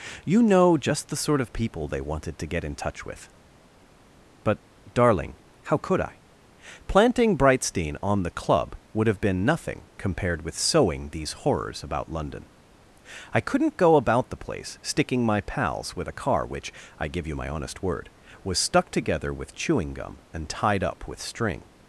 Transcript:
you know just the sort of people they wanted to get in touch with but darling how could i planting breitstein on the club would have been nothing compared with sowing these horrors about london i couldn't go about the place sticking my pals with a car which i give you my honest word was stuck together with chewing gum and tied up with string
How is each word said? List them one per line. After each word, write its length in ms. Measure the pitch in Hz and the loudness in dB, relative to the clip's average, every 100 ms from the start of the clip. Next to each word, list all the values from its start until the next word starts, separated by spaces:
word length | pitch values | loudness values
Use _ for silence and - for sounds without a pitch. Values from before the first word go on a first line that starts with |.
| - - | -16 -10
you 160 | - 202 | 2 4
know 360 | 226 185 180 160 | 6 8 6 6
just 320 | 117 147 - | 2 -2 -4
the 60 | |
sort 260 | 151 - 147 | -6 0 0
of 120 | 120 | 0
people 340 | - 113 82 73 | -4 -4 -4 -4
they 140 | 71 | -4
wanted 360 | 69 78 85 76 | -4 -6 -8 -8
to 100 | 80 | -6
get 160 | 85 | -4
in 120 | 78 | -6
touch 300 | 71 78 - | -6 -8 -8
with 240 | - - - _ - _ - _ - _ _ - - _ | -14 -14 -18 _ -20 _ -20 _ -20 _ _ -20 -20 _
but 160 | - 104 _ - - | 0 0 _ -20 -6
darling 440 | - 120 95 65 - _ _ | 4 4 4 0 -12 _ _
how 120 | - 151 | -4 -2
could 240 | - 185 | 0 -2
i 200 | 78 - _ _ _ _ - - - | -2 -10 _ _ _ _ -20 -16 2
planting 500 | 190 240 247 226 165 | 6 6 6 4 6
breitstein 600 | 135 131 - 98 78 73 | 6 6 2 -2 -2 -2
on 220 | 95 101 | 0 0
the 80 | 85 | 0
club 460 | - - 104 57 - _ | -4 2 2 2 -8 _
would 160 | 107 110 | 0 2
have 100 | 101 | 2
been 260 | 104 92 | 0 2
nothing 440 | 107 165 - - - - | 0 0 -4 -10 -16 -6
compared 460 | 98 - 92 82 | -4 -2 -2 -2
with 140 | 80 - | -6 -4
sowing 520 | - 165 107 69 73 | 0 2 2 0 -8
these 240 | 80 76 | -8 -8
horrors 500 | - 147 95 52 - | -4 -2 -2 -2 -8
about 280 | 71 71 - | -6 -6 -4
london 360 | 80 73 - - _ _ - _ - - - - | -6 -6 -10 -18 _ _ -20 _ -20 -20 -20 -2
i 60 | - | -2
couldn't 360 | - 269 311 - | 0 0 0 4
go 200 | 170 156 | 6 6
about 340 | 120 117 - | 6 2 0
the 60 | - | -10
place 420 | - 50 - - | -8 -10 -10 -12
sticking 440 | - - 143 127 | -4 -2 0 0
my 160 | 117 104 | 2 0
pals 540 | - - 98 55 - | -2 -4 -4 -4 -8
with 140 | - 78 | -8 -8
a 100 | - | -6
car 280 | - 95 60 | 0 0 -2
which 260 | 69 - - - - | -8 -10 -16 -20 -8
i 100 | 78 | -6
give 200 | 82 78 | -4 -4
you 80 | |
my 140 | 69 65 | -6 -6
honest 340 | 76 67 - | -6 -8 -6
word 260 | 95 60 - _ - - | -4 -4 -8 _ -20 -10
was 140 | 98 87 | -4 -2
stuck 320 | - 180 - | 2 2 2
together 420 | 185 110 80 71 | -4 -2 -2 -2
with 240 | 69 69 | -6 -10
chewing 380 | - - 143 73 | -8 0 0 -2
gum 280 | 64 50 - - | -8 -12 -14 -14
and 160 | 85 78 | -10 -10
tied 340 | - 110 101 | -2 0 0
up 240 | 87 - - | -2 -6 -12
with 140 | - | -12
string 440 | - - 113 64 - _ | -12 -6 -4 -4 -12 _